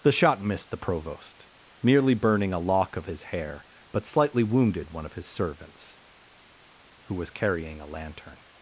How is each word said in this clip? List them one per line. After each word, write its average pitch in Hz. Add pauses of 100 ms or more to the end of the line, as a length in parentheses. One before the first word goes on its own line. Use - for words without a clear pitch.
The 147
shot 135
missed 101
the -
provost, 80 (360)
merely 131
burning 104
a 87
lock 92
of 82
his 82
hair, 76 (240)
but 104
slightly 143
wounded 107
one 80
of 76
his 85
servants, - (1040)
who 104
was 87
carrying 82
a 73
lantern. 78 (220)